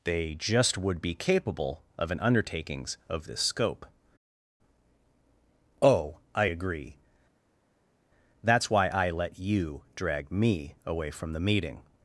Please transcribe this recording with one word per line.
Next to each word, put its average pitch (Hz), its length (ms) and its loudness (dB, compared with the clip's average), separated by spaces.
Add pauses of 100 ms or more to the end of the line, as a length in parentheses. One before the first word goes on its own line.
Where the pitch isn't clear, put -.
They 82 320 -2
just 113 420 2
would 92 240 -2
be 85 120 -2
capable 82 720 -2 (140)
of 82 140 -2
an 87 80 -2
undertakings 82 800 0 (100)
of 82 200 -6
this - 160 -8
scope." - 440 -2 (2000)
"Oh, 85 360 4 (160)
I 104 120 2
agree. 85 540 -4 (1500)
That's 117 280 4
why 98 180 4
I 92 220 0
let 85 280 -4
you 92 440 0 (120)
drag 73 360 -4
me 90 440 0 (100)
away 82 260 -4
from 82 220 -8
the 80 60 -4
meeting. 90 440 0 (220)